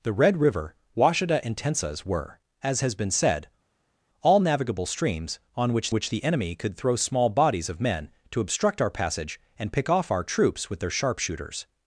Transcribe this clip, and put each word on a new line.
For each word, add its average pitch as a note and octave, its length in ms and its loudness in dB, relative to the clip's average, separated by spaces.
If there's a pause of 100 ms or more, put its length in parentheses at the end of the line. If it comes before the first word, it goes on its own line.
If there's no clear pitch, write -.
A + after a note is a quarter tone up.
The A2+ 100 -2
Red E3 240 4
River, G2 360 2 (220)
Washita D#3+ 500 2
and A2+ 100 -2
Tensas D#2+ 500 -4
were, F2+ 340 -4 (240)
as C3+ 180 0
has B2+ 160 0
been G2 160 -2
said, D#2+ 380 0 (720)
all F#3 160 6
navigable C3+ 480 0
streams, - 520 -4 (160)
on B2 180 2
which A2+ 180 0
which A2 180 0
the A2 120 -2
enemy A2 340 0
could G2+ 200 -4
throw B2 220 0
small B2 320 2
bodies G#2 400 2
of E2+ 100 -8
men F#2 300 -2 (220)
to A#2+ 100 0
obstruct G3 400 0
our G#2+ 80 2
passage E2 500 -4 (180)
and A2 140 -6
pick C#3 160 -2
off F3 240 0
our F2+ 120 0
troops - 460 0
with F#2+ 100 -6
their F2+ 100 -2
sharpshooters. - 760 -4 (180)